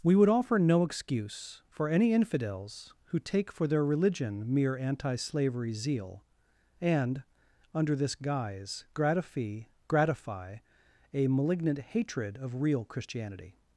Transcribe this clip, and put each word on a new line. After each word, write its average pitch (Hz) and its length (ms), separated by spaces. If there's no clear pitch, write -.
We 175 120
would 202 140
offer 240 280
no 170 260
excuse - 840
for - 180
any 196 240
infidels 113 840
who - 140
take 202 320
for 165 160
their 151 180
religion 143 640
mere 135 240
anti 131 420
slavery 123 580
zeal, 107 500
and, 139 440
under 151 220
this 135 200
guise, 113 760
gratify 143 720
gratify 113 680
a 139 140
malignant 147 520
hatred 127 600
of 127 220
real 143 220
Christianity. 101 760